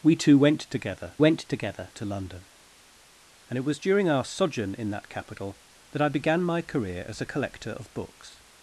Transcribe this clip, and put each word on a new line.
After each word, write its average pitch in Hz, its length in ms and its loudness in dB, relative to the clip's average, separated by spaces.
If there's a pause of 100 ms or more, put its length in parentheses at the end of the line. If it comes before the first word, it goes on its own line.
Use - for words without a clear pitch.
We 160 120 8
two 147 220 8
went 147 240 6
together 98 560 -8
went 156 220 4
together 98 540 -6
to - 100 -10
London, 92 420 -8 (1040)
and 120 80 -4
it 131 60 -2
was 143 160 -2
during 190 300 2
our 135 140 2
sojourn 120 500 -2
in 110 160 -6
that 101 180 -8
capital 98 500 -10 (340)
that 143 100 -2
I 147 80 2
began 156 340 0
my 170 180 -2
career 95 460 -6
as 110 140 -12
a 120 40 -6
collector - 460 -8
of - 240 -14
books. - 480 -14 (200)